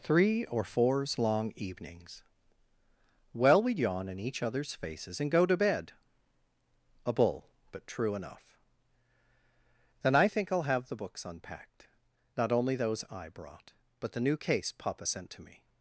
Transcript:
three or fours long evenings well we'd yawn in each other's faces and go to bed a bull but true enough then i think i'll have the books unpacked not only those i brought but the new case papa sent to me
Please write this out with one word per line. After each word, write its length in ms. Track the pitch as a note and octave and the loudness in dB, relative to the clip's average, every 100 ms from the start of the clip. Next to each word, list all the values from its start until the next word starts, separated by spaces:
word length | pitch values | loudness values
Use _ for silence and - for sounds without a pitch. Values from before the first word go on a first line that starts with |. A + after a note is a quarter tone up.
three 440 | - D#3+ G3+ A3 | 4 4 6 2
or 180 | - A#2 | -2 -4
fours 560 | - - B2 C3+ C#3 - | -2 2 4 2 -2 0
long 340 | A2+ G#2+ A2 | 2 2 -2
evenings 680 | - F#2+ F2+ D2 E2+ E2+ - _ _ _ _ _ _ _ _ _ _ _ | -6 -8 -8 -12 -14 -18 -20 _ _ _ _ _ _ _ _ _ _ _
well 300 | A#2 C3 F3 | 4 6 8
we'd 160 | A#3+ G#3 | 4 0
yawn 300 | A2 F#2 F#2+ | 0 0 -4
in 100 | F#2 | -6
each 240 | A2+ - | -6 -4
other's 320 | A#2 C3 D3 | -4 -4 -8
faces 460 | - E2 D#2 - F#2 | -8 -10 -10 -10 -6
and 100 | D3 | 0
go 140 | E3 | 2
to 100 | F3+ | 4
bed 380 | F3+ G#3 B2 D#2+ - _ _ _ _ _ _ _ _ _ _ | 2 2 0 -6 -20 _ _ _ _ _ _ _ _ _ _
a 80 | - | -4
bull 360 | A#2 A2 D2 - _ _ | 4 4 2 -14 _ _
but 160 | F#2+ - | -16 -12
true 260 | - A2 | -4 -4
enough 420 | G2+ E2 - _ _ _ _ _ _ _ _ _ _ _ _ _ _ _ _ | -4 -8 -16 _ _ _ _ _ _ _ _ _ _ _ _ _ _ _ _
then 140 | C3+ | 4
i 120 | C#3 G3+ | 6 4
think 240 | A3 F#3+ | 2 -2
i'll 120 | F#3 | -2
have 260 | C#3+ C3 B2+ | 0 -2 -2
the 80 | A2+ | -8
books 260 | G2+ - | -8 -10
unpacked 640 | G2 E2 - E2 - _ - _ _ _ _ | -12 -12 -12 -14 -16 _ -20 _ _ _ _
not 160 | - A2+ | -2 2
only 240 | A#2+ B2+ | 2 0
those 280 | C3 A2+ A2 - | 0 -2 -2 -6
i 180 | G2 E2 | -12 -12
brought 440 | - D2+ D2+ - _ _ _ | -14 -16 -18 -20 _ _ _
but 140 | A2+ | -8
the 60 | A#2+ | -2
new 180 | B2+ D3+ | 0 0
case 340 | - A#2+ - | 0 -2 -2
papa 340 | - - - | -6 -8 -6
sent 260 | - F#2+ F2+ | -8 -8 -12
to 100 | - | -16
me 240 | F2 F2 _ _ | -18 -20 _ _